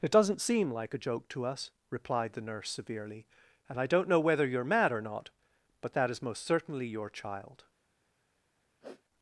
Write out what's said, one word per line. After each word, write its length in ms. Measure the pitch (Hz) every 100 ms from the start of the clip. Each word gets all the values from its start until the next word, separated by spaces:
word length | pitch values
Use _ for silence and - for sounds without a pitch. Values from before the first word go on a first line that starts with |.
"It 100 | 156
doesn't 300 | 214 202 202
seem 300 | - 233 170
like 240 | 113 113
a 80 | 135
joke 240 | 135 120 -
to 160 | 135
us," 240 | 123 143 - _ _
replied 420 | 123 - 123 113
the 80 | 117
nurse 300 | 110 107 -
severely. 560 | - 104 110 107 107 - _ _ _ _
"And 100 | 127
I 60 |
don't 220 | 131 175 185
know 120 | 170
whether 280 | 160 151 135
you're 160 | 127
mad 280 | 123 226 185
or 100 | 117
not 280 | 107 107 - _ _ _ _ _
but 140 | -
that 160 | 147 127
is 140 | 120
most 240 | 127 104
certainly 420 | - 165 - 139 120
your 220 | 107 104
child." 540 | - 107 98 92 - _ _ _ _ _ _ _ _ _ _ _ _ - - _ _